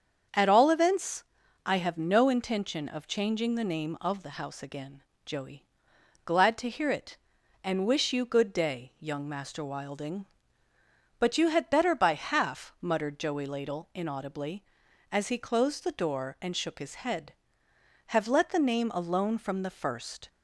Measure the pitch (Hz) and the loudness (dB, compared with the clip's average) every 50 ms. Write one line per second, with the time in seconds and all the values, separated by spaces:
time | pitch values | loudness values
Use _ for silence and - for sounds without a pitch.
0 | _ _ _ _ _ _ - 202 202 196 196 220 269 311 320 311 330 359 392 370 | _ _ _ _ _ _ 2 2 6 8 8 8 10 8 6 6 4 4 4 2
1 | - - - - _ _ _ _ _ _ _ _ _ - 190 185 175 180 165 165 | -2 -6 -10 -12 _ _ _ _ _ _ _ _ _ -2 0 0 0 -2 -2 -2
2 | 160 170 190 226 254 269 254 247 - - 233 202 196 - - 160 147 160 - 156 | 0 4 6 6 6 6 4 0 0 -2 -4 -2 -2 -4 -6 -6 -6 -6 -8 -10
3 | - - - 208 202 214 220 208 233 233 233 233 226 190 160 160 156 156 165 - | -10 -8 -6 -2 -2 -2 -2 -2 -2 -2 -2 -2 -2 -2 -2 -2 -4 -4 -6 -4
4 | - 175 202 196 - 139 143 - 151 143 - - - 131 - 143 135 135 139 139 | -4 -4 -4 -4 -8 -14 -10 -10 -10 -10 -10 -12 -14 -12 -10 -12 -12 -12 -16 -20
5 | _ _ _ _ _ - 156 143 131 135 139 143 _ _ _ _ _ _ _ _ | _ _ _ _ _ -8 -8 -6 -6 -10 -16 -20 _ _ _ _ _ _ _ _
6 | _ _ _ _ _ - 165 180 185 220 226 - - 240 - - - 185 - - | _ _ _ _ _ 0 6 6 6 6 6 0 -8 -8 -6 -4 -2 -2 -2 -4
7 | _ - - _ _ _ _ _ _ _ _ _ - 190 190 190 190 214 262 302 | _ -14 -20 _ _ _ _ _ _ _ _ _ -4 -2 -2 0 2 2 2 2
8 | - - - 247 247 240 - 233 226 202 190 180 165 151 135 120 123 127 _ _ | 2 0 -2 -2 -2 2 4 4 4 4 2 0 0 0 -2 -6 -10 -18 _ _
9 | 151 151 147 143 143 147 147 139 139 - - - 151 139 139 139 139 143 143 143 | -6 -6 -6 -4 -4 -6 -8 -8 -8 -10 -8 -8 -8 -6 -6 -8 -8 -10 -10 -8
10 | 147 151 170 202 196 _ _ _ _ _ _ _ _ _ _ _ _ _ _ _ | -6 -6 -6 -8 -10 _ _ _ _ _ _ _ _ _ _ _ _ _ _ _
11 | _ _ _ _ 240 233 - 302 330 330 311 330 - _ 269 302 339 359 330 247 | _ _ _ _ 0 2 4 2 2 4 4 2 2 _ 2 4 4 4 4 4
12 | 190 170 156 - - - 294 302 240 143 127 - - - _ _ - 175 165 156 | 4 2 2 0 -4 -2 0 0 0 0 -4 -10 -14 -20 _ _ -4 -2 -2 -2
13 | 151 147 143 - - 156 143 143 143 139 143 139 139 147 143 151 180 _ _ 190 | -2 -4 -6 -4 -4 -4 -4 -4 -4 -6 -6 -6 -6 -6 -6 -8 -8 _ _ -8
14 | 170 156 143 135 135 139 - 143 143 151 180 208 _ _ _ _ _ _ _ _ | -6 -6 -6 -6 -8 -8 -8 -6 -6 -6 -8 -10 _ _ _ _ _ _ _ _
15 | _ _ - 202 202 - 247 233 - - 240 233 247 285 294 - - - - - | _ _ -4 -4 -2 -2 -4 -4 -4 -2 2 2 2 2 0 -4 -6 -6 -4 -2
16 | 185 156 139 131 131 131 - _ - 180 175 - - 170 - - 147 143 - - | -2 -2 -2 -2 -4 -6 -8 _ -8 -6 -4 -4 -6 -6 -8 -10 -12 -12 -12 -8
17 | - 254 214 156 143 - _ _ _ _ _ _ _ _ _ _ _ _ _ _ | -6 -4 -4 -4 -6 -14 _ _ _ _ _ _ _ _ _ _ _ _ _ _
18 | _ - - 220 202 226 254 302 359 - - 359 294 254 233 233 233 226 202 175 | _ 0 0 0 2 4 2 2 2 2 2 2 2 2 2 2 0 0 -2 -4
19 | 175 170 180 185 196 214 226 220 - - 190 190 190 185 - - - 143 120 117 | -2 0 0 0 2 0 -2 -2 -4 -4 -4 -4 -4 -6 -8 -4 -4 -4 -4 -4
20 | - - - - - - _ _ | -10 -14 -14 -16 -18 -20 _ _